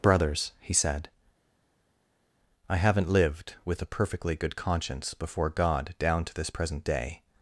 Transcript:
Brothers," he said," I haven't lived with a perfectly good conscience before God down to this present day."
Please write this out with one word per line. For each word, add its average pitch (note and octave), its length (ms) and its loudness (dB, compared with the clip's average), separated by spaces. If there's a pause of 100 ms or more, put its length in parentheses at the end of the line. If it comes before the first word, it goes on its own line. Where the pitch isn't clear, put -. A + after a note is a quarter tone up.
Brothers," E2+ 580 4
he - 140 -6
said," D2+ 360 0 (1600)
I F#2+ 80 2
haven't F#2+ 320 4
lived E2 540 2
with - 180 -4
a - 40 -4
perfectly - 500 -4
good D#2+ 200 -4
conscience D#2+ 580 -4
before D#2+ 360 -4
God D#2+ 500 0
down E2 260 2
to - 80 -12
this E2 160 -6
present D#2 380 -4
day." C#2 380 -4 (200)